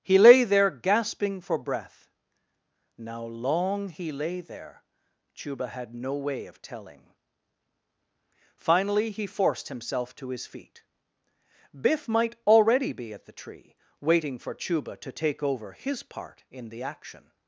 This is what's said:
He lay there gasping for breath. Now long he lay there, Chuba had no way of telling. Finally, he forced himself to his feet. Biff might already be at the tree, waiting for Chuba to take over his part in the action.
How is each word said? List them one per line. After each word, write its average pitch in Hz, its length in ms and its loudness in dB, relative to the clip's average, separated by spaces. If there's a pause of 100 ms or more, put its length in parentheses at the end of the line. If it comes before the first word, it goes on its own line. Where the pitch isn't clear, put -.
He 190 140 4
lay 240 260 12
there 202 280 4
gasping 196 680 -2
for 170 160 -2
breath. 123 520 -8 (880)
Now 117 260 -10
long 165 680 -2
he 165 220 -6
lay 160 300 -4
there, 90 420 -14 (520)
Chuba 131 340 -6
had 120 240 -10
no 127 220 -4
way 139 320 -4
of 87 140 -20
telling. 92 420 -14 (1500)
Finally, 202 560 2
he 202 160 -6
forced 175 420 0
himself 123 460 -6
to 131 140 -10
his 123 180 -8
feet. - 360 -18 (960)
Biff 294 280 0
might 226 280 0 (100)
already 220 480 4
be 110 200 -8
at 101 120 -14
the - 60 -18
tree, - 440 -16 (240)
waiting 151 380 2
for 120 180 -8
Chuba 117 440 -4
to 139 120 -12
take 147 320 -2
over 110 300 -4
his 269 300 -8
part - 460 -14
in 120 200 -14
the 117 140 -10
action. - 480 -14 (160)